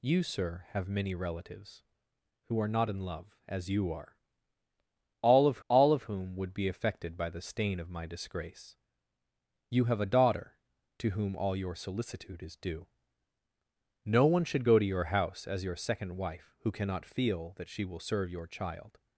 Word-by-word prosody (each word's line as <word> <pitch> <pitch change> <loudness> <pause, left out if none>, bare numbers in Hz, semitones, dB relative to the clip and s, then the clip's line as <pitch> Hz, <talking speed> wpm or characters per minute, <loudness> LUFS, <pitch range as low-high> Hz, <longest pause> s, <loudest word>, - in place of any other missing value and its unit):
You, 170 +8 +3
sir, 90 - -4
have 100 -2 -4
many 100 -1 -1
relatives, 90 +3 -8 0.6
who 115 - -1
are 105 - +1
not 115 +1 +2
in 95 -2 -5
love, 90 +4 -10
as 95 -1 -6
you 100 -3 +1
are, 80 -2 -10 1.0
all 130 +4 +9
of 140 -6 +3
all 135 +4 +9
of 150 -5 +3
whom 95 -3 -6
would 95 -1 -5
be 100 0 -1
affected 85 -2 -3
by 85 -1 -3
the 85 - -9
stain 100 -2 -2
of 85 +1 -9
my 85 -2 -8
disgrace. 85 +1 -9 0.9
You 125 0 +4
have 120 -2 +1
a 100 -2 -1
daughter, 125 -2 +4 0.4
to 115 - 0
whom 100 -1 -2
all 95 0 -1
your 95 -2 -4
solicitude 95 -1 -7
is - - -12
due. 85 -2 -7 1.2
No 120 +7 +7
one 175 +2 +4
should 140 -5 -1
go 115 -2 +9
to 105 - +3
your 90 -3 0
house 100 0 -1
as 95 -1 -4
your 90 -2 -4
second 95 -3 -3
wife 95 - -7
who - - -1
cannot 95 -4 -4
feel 95 -9 -2
that 90 -1 -11
she 105 - -4
will 85 -3 -10
serve 95 -4 -1
your 85 -2 -9
child. - - -9
95 Hz, 180 wpm, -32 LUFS, 90-110 Hz, 1.2 s, all